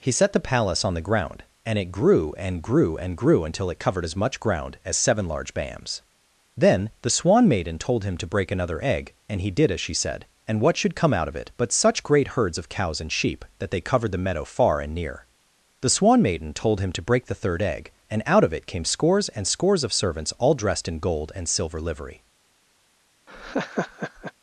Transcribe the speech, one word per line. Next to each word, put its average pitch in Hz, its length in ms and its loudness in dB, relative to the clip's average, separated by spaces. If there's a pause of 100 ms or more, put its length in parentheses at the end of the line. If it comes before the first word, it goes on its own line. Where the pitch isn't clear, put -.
He 131 100 0
set 196 220 2
the 202 60 2
palace 110 440 0
on 92 120 0
the 82 120 -4
ground, 95 360 -2 (200)
and 110 140 -2
it 92 140 -4
grew 110 440 4
and 92 280 -6
grew 110 340 2
and 90 180 -6
grew 113 300 4
until 87 240 -4
it 82 80 -4
covered 92 260 -2
as 82 120 -6
much 104 240 -2
ground 76 440 -2
as 90 140 -2
seven 107 300 2
large 69 260 -6
bams. - 480 -8 (560)
Then 113 320 4 (140)
the 120 80 0
Swan 220 360 6
Maiden 85 300 2
told 120 260 -2
him 95 140 -4
to - 80 -6
break 95 240 -2
another 87 340 -4
egg, 82 300 -2 (160)
and 101 120 -4
he 101 100 -2
did 147 180 2
as 82 100 -2
she - 140 -6
said, - 320 -4 (220)
and 110 120 -2
what 156 160 2
should 190 200 -2
come 156 180 2
out 82 140 0
of 73 80 -8
it 64 200 -10
but 120 160 -2
such - 300 2
great 147 280 2
herds 98 300 -2
of - 120 -10
cows 85 320 -4
and 82 100 -8
sheep - 320 -2 (140)
that - 140 -6
they 92 100 -2
covered 113 320 0
the 92 40 -2
meadow 90 280 -2
far 90 340 2
and 73 140 -6
near. 80 340 -6 (540)
The 127 80 0
Swan 233 320 6
Maiden 80 320 0
told 110 260 2
him 95 140 -2
to 92 80 -6
break 120 240 2
the - 100 -6
third 90 260 -2
egg, 80 300 -4 (180)
and 107 160 -2
out 175 200 6
of 82 80 -2
it - 120 -8
came 85 200 -6
scores 190 420 2
and 98 180 -6
scores 180 380 2
of 104 80 -4
servants 78 460 -2
all 139 160 4
dressed 101 340 -2
in 82 120 -4
gold 78 360 -2
and 87 100 -8
silver 80 360 -4
livery. 78 420 -8 (2250)